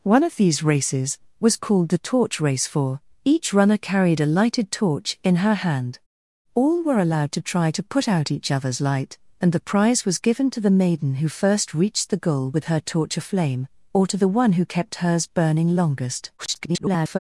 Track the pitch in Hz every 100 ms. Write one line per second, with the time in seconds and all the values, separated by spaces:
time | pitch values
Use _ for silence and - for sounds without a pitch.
0 | 190 247 339 - 190 143 151 147 - 135
1 | 135 - - _ 226 - - 196 170 175
2 | - 254 220 - 151 131 - 156 135 135
3 | - - - 320 - 196 202 214 - 196
4 | 185 156 151 170 233 - 202 - 202 143
5 | - - 190 175 208 202 180 139 123 123
6 | _ _ _ _ _ - 277 339 320 233
7 | 170 156 147 - - 180 160 156 - 277
8 | 247 175 143 143 - 139 131 127 139 139
9 | 135 - - _ 185 165 - 202 214 247
10 | 202 170 226 233 269 240 208 190 180 165
11 | 139 135 156 - 196 208 - 151 202 -
12 | - 185 170 143 131 151 - 160 - 170
13 | 151 - - 190 151 127 131 - - 196
14 | 190 190 190 214 247 175 170 175 - -
15 | 175 170 - - 160 160 170 180 165 135
16 | 127 - - _ - - - 175 - 175
17 | 156 190